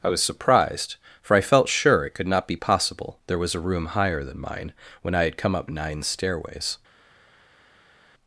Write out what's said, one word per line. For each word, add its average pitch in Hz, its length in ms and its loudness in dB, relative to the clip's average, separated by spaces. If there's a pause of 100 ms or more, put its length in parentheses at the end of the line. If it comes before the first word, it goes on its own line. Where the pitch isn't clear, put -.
I 92 60 0
was 87 140 0
surprised, - 720 2 (260)
for - 140 4
I 98 60 6
felt - 260 6
sure 95 380 2
it - 80 -10
could 90 140 -4
not 92 200 0
be 85 80 -2
possible - 720 -2
there 90 120 -2
was 87 180 -2
a 85 40 -4
room 85 260 -2
higher 85 380 -2
than 67 160 -10
mine - 320 -10 (300)
when 90 140 -2
I 85 80 4
had 80 140 -2
come 98 180 0
up - 140 -6
nine 76 340 -6
stairways! - 720 -6 (1500)